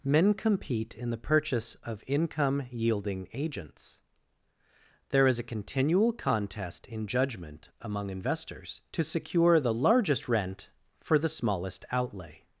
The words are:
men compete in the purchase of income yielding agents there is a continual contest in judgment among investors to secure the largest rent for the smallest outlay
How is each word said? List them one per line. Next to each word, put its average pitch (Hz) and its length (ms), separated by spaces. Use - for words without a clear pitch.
men 160 300
compete 185 600
in 120 160
the 113 60
purchase 147 680
of 113 240
income 143 640
yielding 104 640
agents 117 680
there 135 160
is 123 100
a 120 60
continual 147 680
contest 107 760
in 110 180
judgment 104 640
among 101 280
investors 101 720
to 165 100
secure 170 560
the 123 160
largest 170 520
rent 95 440
for 156 200
the 151 100
smallest 95 640
outlay 104 540